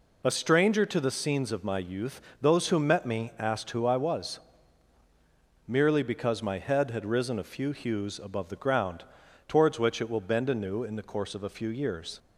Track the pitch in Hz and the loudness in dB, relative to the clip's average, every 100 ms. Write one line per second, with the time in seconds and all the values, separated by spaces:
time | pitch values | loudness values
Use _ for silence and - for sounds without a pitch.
0 | _ _ 131 - - 165 202 214 202 175 | _ _ -2 0 4 6 6 4 2 2
1 | 131 - 151 143 123 107 101 95 90 92 | 0 -2 -2 0 0 -2 -2 -2 -2 -6
2 | 120 - - - 139 170 - 170 147 - | -6 -8 -20 2 4 4 4 2 4 2
3 | 123 113 113 - 110 107 - 120 120 127 | 2 -4 -4 -4 -2 -2 -4 -2 2 2
4 | 156 135 85 - - _ _ _ _ _ | 0 -4 -6 -12 -16 _ _ _ _ _
5 | _ _ _ _ _ _ - 127 151 151 | _ _ _ _ _ _ -2 2 4 4
6 | 123 113 123 107 104 95 107 139 131 117 | 0 0 0 0 -2 -4 0 0 0 -2
7 | 101 120 123 110 - - 139 139 120 107 | 0 0 0 -4 -6 -6 -6 -4 -2 -2
8 | 101 - 98 98 90 95 135 131 95 85 | -4 -8 -6 -6 -6 -4 0 2 0 -6
9 | - - - - - 151 156 131 117 - | -16 -20 -20 -20 2 4 4 4 0 0
10 | 113 113 92 113 131 117 98 104 113 107 | -4 -4 0 0 2 -2 -2 -4 -4 -8
11 | - 104 98 101 98 - 110 117 139 85 | -6 -4 -4 -6 -8 -6 -6 -2 -4 -4
12 | 82 - _ | -10 -16 _